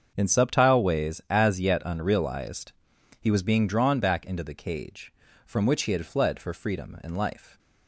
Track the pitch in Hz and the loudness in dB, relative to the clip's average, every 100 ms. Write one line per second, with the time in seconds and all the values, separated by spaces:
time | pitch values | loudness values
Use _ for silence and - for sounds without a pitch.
0 | _ - 101 - 127 - 131 127 95 80 | _ -2 0 2 2 4 4 4 4 2
1 | 78 82 _ 101 110 92 92 90 - 82 | -2 -6 _ 2 2 2 0 0 -2 -4
2 | 82 101 73 67 58 - - _ _ _ | 0 0 0 -4 -8 -12 -16 _ _ _
3 | _ - 113 104 92 110 104 104 131 139 | _ -4 0 0 2 2 2 2 0 2
4 | 98 87 - 90 76 73 - 78 50 - | 0 -2 -4 -8 -6 -10 -6 -6 -8 -16
5 | - _ _ _ _ 110 104 151 - 90 | -20 _ _ _ _ 0 0 0 0 -4
6 | 82 135 113 73 - 82 113 87 64 - | -2 -2 -2 -2 -8 -8 -6 -6 -8 -12
7 | 82 87 104 - - _ _ _ | -8 -4 -4 -6 -20 _ _ _